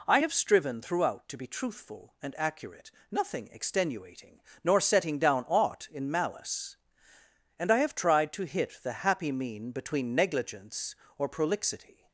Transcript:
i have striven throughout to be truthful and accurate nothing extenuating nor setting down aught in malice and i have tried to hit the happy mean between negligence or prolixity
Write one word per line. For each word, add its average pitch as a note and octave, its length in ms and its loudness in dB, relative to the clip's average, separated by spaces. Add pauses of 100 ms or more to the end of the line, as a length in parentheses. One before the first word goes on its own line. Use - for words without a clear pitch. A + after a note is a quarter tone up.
i B3 140 6
have B3+ 140 0
striven C#3 480 4
throughout D3+ 460 0
to C3+ 100 -12
be B2 80 -10
truthful - 760 -10
and C#3 160 -8
accurate D3+ 540 -6 (200)
nothing C3+ 400 -4
extenuating B2 880 -6 (240)
nor F#3+ 160 6
setting E3+ 380 2
down C3+ 300 4
aught F3+ 440 0
in C#3 180 -4
malice D3 640 -4 (840)
and F3 120 -2
i A#3 100 6
have C#4+ 140 0
tried D#3 400 4
to G3 100 -4
hit D3+ 380 -4
the B2 100 -4
happy F#3 400 0
mean B2 400 -4
between B2+ 440 -2
negligence C3 800 -2 (220)
or C#3 100 -2
prolixity - 880 -4